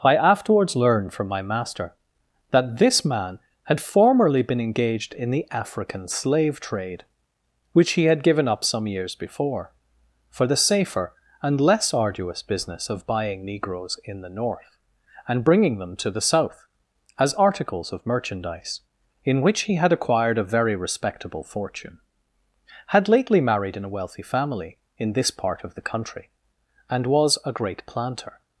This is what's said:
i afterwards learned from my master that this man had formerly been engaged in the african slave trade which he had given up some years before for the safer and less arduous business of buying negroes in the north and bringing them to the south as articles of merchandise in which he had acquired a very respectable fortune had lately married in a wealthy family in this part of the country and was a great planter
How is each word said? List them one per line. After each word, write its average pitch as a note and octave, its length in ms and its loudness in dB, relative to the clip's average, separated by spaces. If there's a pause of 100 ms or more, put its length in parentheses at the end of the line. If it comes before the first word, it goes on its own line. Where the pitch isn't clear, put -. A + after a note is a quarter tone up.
i C#3 120 6
afterwards G3 600 4
learned A2+ 380 4
from G2+ 140 -4
my G2 140 -4
master G2+ 520 -6 (560)
that B2+ 300 2
this B3 260 4
man G2 320 -2 (280)
had D3+ 140 0
formerly G3+ 640 6
been A#2+ 180 -2
engaged A2+ 540 -2
in A#2+ 160 -6
the C3+ 220 0
african G2+ 560 -8
slave D3 520 0
trade F#2 440 -8 (720)
which E3+ 180 6
he E3+ 140 2
had D#3+ 180 4
given D3+ 240 4
up A2 160 0
some A2 240 -2
years F#2+ 260 -4
before C3 580 -6 (600)
for B2+ 160 0
the C#3 100 0
safer F#3+ 560 0 (300)
and C#3+ 180 0
less F#3+ 320 2
arduous G2 480 -2
business F2+ 480 -6
of G2+ 180 -6
buying G#2+ 380 -4
negroes F#2+ 580 -8
in G2 180 -12
the F2+ 80 -14
north G#2 480 -8 (500)
and B2 180 -2
bringing E3+ 320 4
them F2+ 200 -10
to - 120 -4
the G#2 120 -4
south - 420 0 (560)
as C#3+ 160 2
articles F#3+ 580 0
of F#2 120 -12
merchandise F2+ 760 -6 (420)
in C3 160 2
which F#3 220 2
he G3+ 140 -2
had E3+ 180 2
acquired A#2 460 0
a A2 40 -2
very A2+ 320 0
respectable F2+ 680 -6
fortune - 560 -10 (880)
had G3 200 2
lately A3+ 320 4
married G#2 380 0
in G2+ 80 -8
a G2 40 -10
wealthy G2 340 -8
family B2+ 540 -6 (200)
in A2 160 -4
this C3 180 0
part - 320 -4
of F2 120 -16
the - 60 -14
country - 480 -8 (600)
and B2+ 180 -2
was D3 380 4
a C3 60 -2
great G2+ 340 -6
planter - 560 -8 (200)